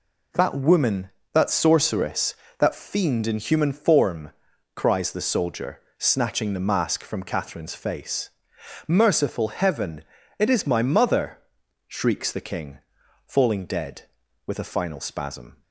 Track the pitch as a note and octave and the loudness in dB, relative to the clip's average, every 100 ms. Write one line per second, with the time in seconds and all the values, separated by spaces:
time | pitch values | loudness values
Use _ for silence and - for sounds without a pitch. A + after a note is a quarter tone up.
0 | _ _ _ - F3+ C#3 C3+ F3 B2+ G2 | _ _ _ 0 0 2 4 6 4 0
1 | F#2+ _ _ D#3+ C#3+ - E3 D#3+ - G#2+ | -4 _ _ 2 2 2 4 4 4 0
2 | D2+ - - - - _ C#3+ - - G#3 | -2 -2 -6 -6 -20 _ 0 0 -6 -2
3 | F3 A#2+ A2+ G#2+ - D#3 D3 C3+ - D3+ | 0 0 -2 -4 0 0 0 0 4 4
4 | G#2 E2 D2+ _ _ _ _ - B2 F#2+ | 4 -2 -12 _ _ _ _ -2 0 0
5 | F#2 F#2 - G2 F2 - C2+ - _ _ | -2 -6 -4 -2 -2 -6 -10 -12 _ _
6 | - - A#2 - G#2+ F#2+ F#2+ G2 E2 - | -2 0 -2 -2 -4 -2 0 0 0 -6
7 | - G2 F2+ G2+ - E2+ D#2 - A2 D#2+ | -6 -8 -4 -6 -6 -12 -12 -8 -6 -6
8 | - - - _ _ _ - - - F3 | -8 -10 -10 _ _ _ -18 -14 0 2
9 | A3 - C3+ - A2 - F#3+ C3+ F#2+ D#2 | 4 2 -2 -2 -4 0 0 0 -4 -6
10 | - _ _ _ G#3+ B3+ C#3+ A#2 B2 F3+ | -16 _ _ _ 0 0 2 2 2 2
11 | A#3 G#2+ G2 - _ _ _ _ _ - | 4 2 0 -10 _ _ _ _ _ 0
12 | B2 A2 - G2 - F2+ D2 C#2 _ _ | 0 2 -4 -8 -6 -8 -8 -14 _ _
13 | _ _ _ - B2 G2+ F#2 F2 D2 - | _ _ _ 2 2 0 -2 -4 -4 -12
14 | - _ _ _ - G2+ F#2 G2+ F2 D2 | -20 _ _ _ -8 -6 -4 -4 -4 -6
15 | - - C#2+ C#2 A#1 - _ | -8 -6 -8 -10 -18 -20 _